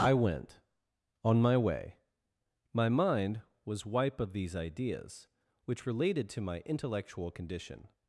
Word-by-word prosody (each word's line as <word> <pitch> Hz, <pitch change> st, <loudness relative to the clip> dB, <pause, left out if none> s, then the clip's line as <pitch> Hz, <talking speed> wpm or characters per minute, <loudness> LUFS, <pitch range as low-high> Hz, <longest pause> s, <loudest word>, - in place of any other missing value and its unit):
I 130 Hz, +1 st, +8 dB
went. 100 Hz, -, +1 dB, 0.6 s
On 115 Hz, +1 st, +7 dB
my 120 Hz, +1 st, +7 dB
way 115 Hz, -4 st, 0 dB, 0.8 s
my 115 Hz, -1 st, +4 dB
mind 110 Hz, -, +3 dB, 0.2 s
was 105 Hz, -1 st, -5 dB
wipe 125 Hz, +6 st, +1 dB
of 110 Hz, -6 st, -2 dB
these 95 Hz, -3 st, -4 dB
ideas 85 Hz, +9 st, -5 dB, 0.4 s
which 120 Hz, -1 st, -4 dB
related 145 Hz, -, +1 dB
to 115 Hz, -, -6 dB
my 90 Hz, -4 st, -4 dB
intellectual 105 Hz, -, -4 dB
condition. 85 Hz, 0 st, -10 dB
115 Hz, 135 wpm, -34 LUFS, 95-125 Hz, 0.8 s, I